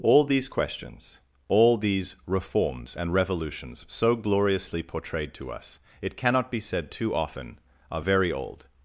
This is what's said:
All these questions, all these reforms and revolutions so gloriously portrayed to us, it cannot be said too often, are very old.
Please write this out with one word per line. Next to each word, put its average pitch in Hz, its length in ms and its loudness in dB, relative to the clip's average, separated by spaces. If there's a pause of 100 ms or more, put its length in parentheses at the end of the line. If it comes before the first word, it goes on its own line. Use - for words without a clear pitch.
All 131 200 8
these 135 260 0
questions, - 720 -6 (300)
all 113 260 6
these 101 400 0 (100)
reforms 85 720 -2
and 85 180 -2
revolutions 82 760 -2
so 117 260 2
gloriously 101 680 0
portrayed 78 540 -6
to 65 160 -10
us, - 300 -12 (200)
it - 160 -6
cannot 127 360 0
be 113 80 -2
said 85 320 -4
too 110 240 -2
often, 69 420 -6 (320)
are 80 100 -4
very 92 320 2
old. 65 360 -6 (180)